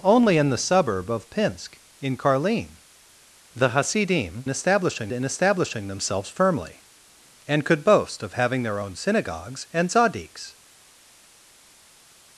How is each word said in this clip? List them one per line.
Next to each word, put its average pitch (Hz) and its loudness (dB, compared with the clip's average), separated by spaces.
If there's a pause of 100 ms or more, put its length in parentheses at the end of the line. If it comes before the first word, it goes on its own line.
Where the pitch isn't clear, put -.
Only 208 6
in 147 4
the 123 2
suburb 113 0
of 113 -6
Pinsk, 156 -4 (220)
in 131 -4
Karlin, 135 0 (760)
the 123 2
Hasidim 131 -2
establishing 156 -2
in 123 -4
establishing 151 -2
themselves 98 -4
firmly, 165 -2 (640)
and 147 0
could 156 2
boast 170 2
of 107 -10
having 123 0
their 104 -4
own 98 -8
synagogues 127 -4
and 175 0
Tzaddiks. - -2 (1800)